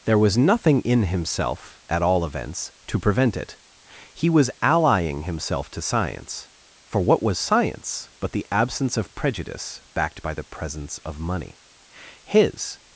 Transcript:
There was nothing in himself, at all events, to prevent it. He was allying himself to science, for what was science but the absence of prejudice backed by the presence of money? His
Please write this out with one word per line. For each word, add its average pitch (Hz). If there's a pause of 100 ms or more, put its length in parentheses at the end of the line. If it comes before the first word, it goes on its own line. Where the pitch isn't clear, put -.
There 110
was 107
nothing 151
in 120
himself, 82
at 85
all 87
events, 69 (160)
to -
prevent 110
it. - (560)
He 165
was 147 (100)
allying 110
himself 80
to -
science, - (340)
for -
what 101
was 113
science - (100)
but 95
the 104
absence 123
of 104
prejudice 85 (100)
backed 78
by 78
the 78
presence 76
of 76
money? 82 (640)
His - (140)